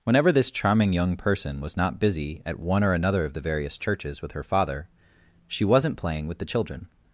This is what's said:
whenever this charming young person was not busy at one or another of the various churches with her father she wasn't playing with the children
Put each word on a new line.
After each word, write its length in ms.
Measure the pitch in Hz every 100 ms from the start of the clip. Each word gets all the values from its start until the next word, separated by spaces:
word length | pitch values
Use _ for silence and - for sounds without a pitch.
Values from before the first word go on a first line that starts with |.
whenever 280 | - 127 160
this 180 | 139 123
charming 440 | - 123 110 104
young 220 | 87 90
person 460 | 90 104 98 - 69
was 160 | 73 -
not 240 | 90 -
busy 420 | 107 80 73 78 85
at 140 | 78
one 220 | 85 98
or 120 | 101
another 320 | 87 92 98 76
of 80 |
the 80 | 76
various 360 | 80 78 71 -
churches 440 | - 101 73 71
with 100 | -
her 120 | -
father 440 | - 95 80 69 - _ _ _ _ _ _
she 180 | -
wasn't 340 | 101 127 151 -
playing 280 | 87 78 78
with 120 | 85
the 80 | 80
children 420 | 120 - 71 - _ _